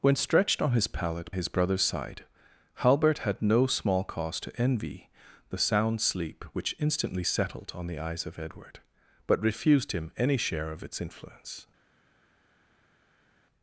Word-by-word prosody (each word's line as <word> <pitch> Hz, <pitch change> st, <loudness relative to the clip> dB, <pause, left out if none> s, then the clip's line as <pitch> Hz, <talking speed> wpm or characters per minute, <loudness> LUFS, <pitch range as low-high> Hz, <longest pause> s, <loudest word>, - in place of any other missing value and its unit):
When 140 Hz, 0 st, +5 dB
stretched 165 Hz, +7 st, +3 dB
on 150 Hz, -, +2 dB
his 115 Hz, -3 st, +3 dB
pallet 85 Hz, 0 st, -5 dB
his 90 Hz, -2 st, -2 dB
brother's 95 Hz, +1 st, +1 dB
side, -, -, -1 dB, 0.5 s
Halbert 145 Hz, +4 st, +4 dB
had 100 Hz, -4 st, -3 dB
no 115 Hz, +4 st, +4 dB
small 95 Hz, -7 st, +1 dB
cause 80 Hz, -4 st, -5 dB
to 120 Hz, -, -8 dB
envy 125 Hz, -2 st, -2 dB, 0.4 s
the -, -, -6 dB
sound 110 Hz, +1 st, +2 dB
sleep 85 Hz, -7 st, 0 dB
which -, -, -3 dB
instantly 150 Hz, -, 0 dB
settled 90 Hz, -, -1 dB
on 90 Hz, 0 st, -7 dB
the 85 Hz, -3 st, -6 dB
eyes 80 Hz, +1 st, -4 dB
of 85 Hz, -1 st, -11 dB
Edward, 80 Hz, 0 st, -11 dB, 0.5 s
but -, -, +2 dB
refused 130 Hz, +5 st, +3 dB
him 80 Hz, -3 st, -5 dB
any 130 Hz, +2 st, +2 dB
share 80 Hz, -6 st, -2 dB
of 80 Hz, -, -12 dB
its -, -, -6 dB
influence. -, -, -12 dB
105 Hz, 150 wpm, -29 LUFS, 85-125 Hz, 0.5 s, When